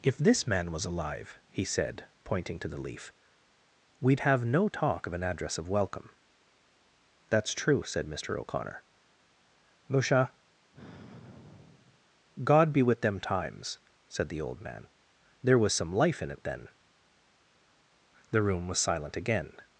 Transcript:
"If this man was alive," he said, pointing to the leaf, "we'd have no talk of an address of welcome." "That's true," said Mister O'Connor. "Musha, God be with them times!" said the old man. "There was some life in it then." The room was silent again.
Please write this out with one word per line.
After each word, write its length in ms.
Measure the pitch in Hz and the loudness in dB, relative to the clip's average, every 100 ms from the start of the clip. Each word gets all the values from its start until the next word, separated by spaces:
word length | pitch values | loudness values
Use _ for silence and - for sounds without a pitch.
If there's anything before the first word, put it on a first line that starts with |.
"If 140 | 139 - | 0 4
this 300 | 151 247 - | 4 4 2
man 240 | 92 87 | 0 0
was 120 | 80 | -4
alive," 560 | 98 87 76 67 - - _ | -4 -4 -4 -6 -12 -20 _
he 120 | - | -4
said, 440 | 98 - 76 - - _ | -2 0 -2 -4 -16 _
pointing 340 | - 98 87 85 | -4 -4 -4 -8
to 80 | - | -8
the 140 | 73 | -8
leaf, 320 | 67 60 - _ _ _ _ _ _ _ _ _ | -8 -10 -16 _ _ _ _ _ _ _ _ _
"we'd 220 | 127 139 | 2 4
have 220 | 147 135 | 4 2
no 240 | 120 143 208 | 2 2 2
talk 380 | - 151 85 | 0 -2 0
of 80 | - | -4
an 80 | 87 | -4
address 380 | 90 82 78 - | -4 -4 -4 -6
of 100 | 82 | -2
welcome." 400 | 101 98 - - _ _ _ _ _ _ _ _ _ _ _ _ | 0 0 -4 -14 _ _ _ _ _ _ _ _ _ _ _ _
"That's 240 | 110 - | 0 0
true," 300 | - - 127 | -2 2 0
said 240 | - - 76 | 0 -6 -6
Mister 300 | 76 - - | -8 -6 -8
O'Connor. 460 | 57 62 52 - _ _ _ _ _ _ _ _ _ _ _ | -4 -6 -6 -12 _ _ _ _ _ _ _ _ _ _ _
"Musha, 440 | 135 120 131 131 _ _ _ _ - - - - - - - - - - _ _ _ _ _ _ - | 0 4 4 4 _ _ _ _ -20 -20 -18 -18 -20 -20 -20 -20 -20 -20 _ _ _ _ _ _ -6
God 300 | 127 147 160 | 4 6 6
be 80 | 147 | 6
with 180 | 123 117 | 4 4
them 220 | 110 98 | 2 0
times!" 560 | - 95 76 50 - - _ _ _ | -2 -2 -4 -10 -12 -14 _ _ _
said 220 | - 80 | -4 -4
the 140 | 78 | -4
old 180 | 67 64 | -6 -8
man. 280 | 98 55 - _ _ _ _ _ | -12 -14 -16 _ _ _ _ _
"There 160 | 123 127 | 4 6
was 140 | 104 | 6
some 220 | - 82 | 2 -2
life 280 | 95 170 - | 2 2 0
in 80 | 71 | -8
it 140 | 71 | -6
then." 240 | - 62 60 _ _ _ _ _ _ _ _ _ _ _ _ _ _ _ _ | -8 -8 -12 _ _ _ _ _ _ _ _ _ _ _ _ _ _ _ _
The 100 | 110 | 2
room 260 | 101 90 87 | 2 0 -2
was 100 | 90 | -2
silent 380 | - 82 73 - | 0 -2 -4 -6
again. 400 | 107 107 73 - - | -2 -2 -2 -14 -20